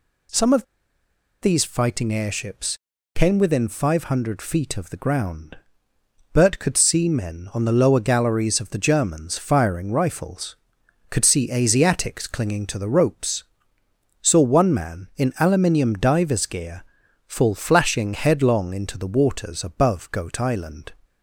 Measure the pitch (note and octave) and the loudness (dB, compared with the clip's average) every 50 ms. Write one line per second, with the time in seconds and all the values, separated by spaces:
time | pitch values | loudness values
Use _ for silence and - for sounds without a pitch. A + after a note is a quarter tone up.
0 | _ _ _ _ _ _ - - A3+ B3 C#4 B3 - _ _ _ _ _ _ _ | _ _ _ _ _ _ -2 0 2 4 2 2 0 _ _ _ _ _ _ _
1 | _ _ _ _ _ _ _ _ - - F3 D3 - - - - A#2+ A#2+ - - | _ _ _ _ _ _ _ _ 0 2 2 2 0 -2 -2 -2 -2 -2 -2 -4
2 | B2 A2 G#2+ A2 G#2+ G#2 - - - G#2 - _ - - - - _ _ _ _ | -4 -2 -2 -2 -4 -4 -6 -8 -10 -10 -12 _ -8 -8 -8 -10 _ _ _ _
3 | _ _ _ - D#3+ F3 G3+ G3+ G3+ E3+ D3+ B2+ A#2 G#2 - - - C#3+ E3 E3+ | _ _ _ 4 4 4 6 4 2 2 2 0 0 -2 -2 -2 0 0 0 0
4 | - - C3+ B2+ A#2 A2+ G#2+ - - - - E3 C3+ - - G2+ F2 - - F2+ | -2 -2 -2 -2 -2 -4 -6 -8 -8 -4 -2 -2 -2 -2 -4 -6 -6 -10 -14 -6
5 | - C3+ C#3+ C#3 G#2+ F2+ E2 D#2+ D#2 D2+ - - _ _ _ _ _ _ _ _ | -4 -2 -2 -2 -2 -4 -6 -10 -14 -18 -20 -20 _ _ _ _ _ _ _ _
6 | _ _ _ _ _ _ - D3+ E3+ G3 F#3 - - D3 - - - - - E3 | _ _ _ _ _ _ 4 4 4 4 4 0 -6 -2 0 2 0 2 2 0
7 | E3+ E3+ D#3+ B2+ F#2 E2+ E2 E2+ F2+ G2+ - A#2 A#2 A2+ A2+ B2 B2+ C3+ C3+ B2+ | 0 2 0 0 -2 -6 -10 -12 -14 -8 -4 -2 0 2 4 4 6 6 4 4
8 | G#2 - B2 A#2+ A#2+ A#2 A2 A2 A2 A2 G#2 - A2 - - G#2 - D3 D3+ D3+ | 2 2 2 2 2 0 0 0 0 0 -2 -2 -4 -6 -6 -2 0 2 2 2
9 | B2+ F#2+ D#2+ D#2 E2 F2 - - - - D3 C#3+ B2 G2+ F2 E2+ F#2 G2+ A2 C#3+ | 0 -2 -6 -10 -10 -10 -12 -12 -2 2 2 4 4 2 0 -4 -6 -4 -2 -2
10 | F3+ D#3+ - - - - F2+ - - - - _ _ _ _ _ _ _ _ _ | -2 -2 -4 -6 -12 -12 -12 -12 -14 -14 -14 _ _ _ _ _ _ _ _ _
11 | _ _ - B2+ - - - D3 A#2+ - A#2+ B2 B2 A2+ G#2+ B2+ D#3 F#3 E3+ - | _ _ -2 2 2 4 2 2 0 0 0 0 2 2 4 4 4 4 2 0
12 | - - - - - - - - A#2 G#2 G#2 G#2 G#2 - - G2 G2 G#2 B2 F3 | -4 -8 -8 -10 -12 -10 -6 -6 -4 -4 -4 -4 -6 -6 -8 -6 -4 0 2 2
13 | E3+ G#2+ - _ - - - - - _ _ _ _ _ _ _ _ _ _ _ | 2 2 0 _ -8 -8 -8 -8 -10 _ _ _ _ _ _ _ _ _ _ _
14 | _ _ _ _ - - E3+ E3+ D3 A#2+ B2+ D#3+ F#3 F#3+ D3+ G2+ D#2+ E2 E2 F2+ | _ _ _ _ -2 4 4 4 4 6 4 4 4 4 2 0 -2 -6 -12 -14
15 | G2 _ _ - C#3 C3 - - D#3 F3+ G3 F#3+ F3+ F3 E3 D3+ C3+ A#2 G#2+ F#2 | -18 _ _ -2 -2 -2 0 0 2 2 2 2 2 2 2 2 2 0 0 2
16 | - B2+ C#3+ E3+ F3+ D3+ C3 G2+ - - - F2+ E2+ E2+ E2 F2 - _ _ _ | 2 2 2 2 0 0 -2 -4 -4 -6 -6 -10 -10 -10 -12 -14 -16 _ _ _
17 | _ _ _ _ _ _ - - C3+ A2+ G2 - - - D#3 F3 - - - B2+ | _ _ _ _ _ _ -2 2 2 2 2 -2 0 2 4 4 4 2 -2 -4
18 | G#2+ G#2 G#2 - - D3 D#3+ C#3+ C#3 B2 A#2 G#2+ F#2 F2 F#2 G2 G2+ - - F#2 | -4 -4 -6 -2 0 0 2 4 2 2 2 2 -2 -4 -6 -6 -8 -8 -8 -10
19 | G2 F#2+ G2 C3 C#3+ C3 - - - F2 - - - F#2 - - C3+ B2+ G2 E2 | -8 -2 0 2 2 2 0 -4 -12 -12 -10 -10 -10 -10 -2 0 0 0 0 -2
20 | - - - - E2+ D#2+ - - A#2+ B2+ A#2+ G2 E2 D#2 D2+ D2+ D#2+ - - _ | -8 -8 -8 -8 -6 -6 -6 -4 -4 -4 -4 -4 -6 -10 -14 -16 -18 -20 -20 _
21 | _ _ _ _ | _ _ _ _